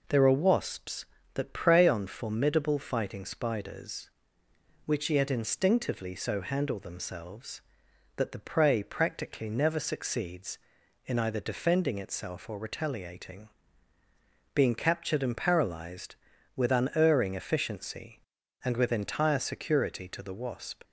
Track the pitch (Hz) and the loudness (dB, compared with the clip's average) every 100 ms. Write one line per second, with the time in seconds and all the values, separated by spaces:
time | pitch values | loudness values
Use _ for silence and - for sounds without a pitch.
0 | _ 143 135 135 185 135 - - - - | _ 4 6 6 4 4 0 -12 -10 -12
1 | - _ _ - 135 - - 170 180 110 | -14 _ _ -6 -6 2 6 8 8 6
2 | 95 - 113 110 143 151 147 143 - 123 | -2 -6 -2 2 2 2 0 -2 -2 -2
3 | 104 98 92 - 117 110 87 92 98 - | -2 -6 -10 -4 -4 -2 -6 -10 -10 -12
4 | - _ _ _ _ _ _ _ - 147 | -14 _ _ _ _ _ _ _ -2 -2
5 | - 143 135 123 110 - 190 233 - 113 | 2 2 2 0 -2 0 4 4 2 -4
6 | 92 92 - 104 92 143 143 107 92 90 | -6 -6 -2 -2 -2 -2 -2 -2 -6 -8
7 | - 87 85 107 - - _ _ _ _ | -8 -8 -10 -12 -14 -16 _ _ _ _
8 | _ - 135 107 - - 151 117 - - | _ -4 -2 -2 -2 4 4 4 0 0
9 | 165 - 139 - 110 113 151 156 - 151 | 0 0 -10 -6 -4 0 0 0 -4 -6
10 | - 127 90 90 - - _ _ _ _ | -4 -4 -4 -8 -12 -14 _ _ _ _
11 | - 120 113 107 104 101 170 180 160 101 | -2 0 0 -2 -6 -2 2 2 0 -4
12 | 98 - 98 90 - 101 110 - 156 120 | -6 -8 -8 -10 -8 -8 -8 -6 -4 -4
13 | 87 90 - 95 107 _ _ _ _ _ | -8 -12 -14 -14 -18 _ _ _ _ _
14 | _ _ _ _ _ - 131 113 160 170 | _ _ _ _ _ 4 4 4 0 0
15 | - 147 131 113 - 175 107 82 85 92 | -2 0 0 0 2 2 2 -2 -10 -10
16 | - - _ _ _ - 120 123 127 156 | -14 -18 _ _ _ -2 2 2 2 4
17 | 160 143 98 95 - 156 - 104 - - | 4 4 2 -4 -2 -2 -2 -6 -8 -12
18 | 107 - _ _ _ _ 127 120 123 113 | -14 -20 _ _ _ _ -4 0 2 0
19 | 98 - 156 143 - - - 151 98 - | -2 0 2 2 -2 -8 0 2 2 -4
20 | 90 - 95 95 123 - - - - | -12 -10 -10 -8 -8 -8 -12 -14 -16